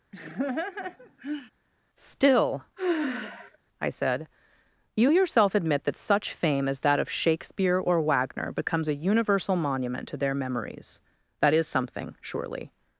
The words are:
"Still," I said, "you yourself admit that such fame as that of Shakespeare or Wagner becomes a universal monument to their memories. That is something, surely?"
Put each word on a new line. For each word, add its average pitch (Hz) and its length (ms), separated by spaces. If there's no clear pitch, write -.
"Still," 165 680
I - 100
said, 135 380
"you 240 140
yourself 330 440
admit 160 300
that - 120
such - 360
fame 139 360
as 139 120
that 143 200
of - 100
Shakespeare 180 680
or 175 220
Wagner 139 520
becomes 160 360
a 147 60
universal 196 600
monument 131 520
to - 80
their 139 180
memories. 127 680
That 147 140
is 160 140
something, - 520
surely?" - 520